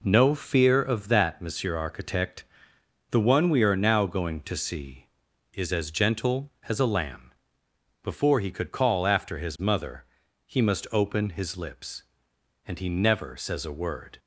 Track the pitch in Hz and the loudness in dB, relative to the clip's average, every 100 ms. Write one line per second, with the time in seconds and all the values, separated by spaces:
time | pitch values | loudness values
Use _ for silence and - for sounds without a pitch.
0 | 101 104 135 147 - 135 127 131 139 113 | 6 6 6 2 0 4 6 4 2 -4
1 | 95 113 85 - 85 - 92 82 80 - | 2 2 2 -2 -8 -4 -4 -2 -4 -6
2 | - 92 90 - - _ - _ _ _ | -4 -2 -2 -6 -20 _ -20 _ _ _
3 | _ 120 107 139 175 147 107 95 107 110 | _ 2 4 4 4 4 2 2 2 2
4 | 98 95 85 80 - 87 - 80 69 65 | 0 -2 -2 -4 -6 -8 -6 -8 -10 -16
5 | _ _ _ _ _ - 85 87 78 80 | _ _ _ _ _ -8 -4 -2 -4 0
6 | 107 113 123 131 143 _ - 110 127 98 | 2 2 -2 -2 -6 _ -6 0 2 0
7 | 73 62 - _ _ _ _ _ _ _ | -2 -10 -20 _ _ _ _ _ _ _
8 | - - 147 135 98 - 90 - 127 95 | -8 0 2 2 0 -6 -8 0 0 2
9 | 92 101 - 78 82 76 98 101 71 64 | 2 0 0 -6 -6 -2 0 0 -2 -12
10 | - _ _ _ _ 131 110 95 - 110 | -20 _ _ _ _ 0 2 0 0 0
11 | 101 107 104 85 87 92 80 - - - | 0 0 -2 -4 -6 -6 -10 -10 -16 -16
12 | _ _ _ _ _ _ - 87 92 87 | _ _ _ _ _ _ -12 -6 -4 2
13 | 107 110 69 64 - 82 78 73 87 71 | 2 2 -4 -12 -8 -6 -6 -6 -6 -6
14 | - - | -12 -20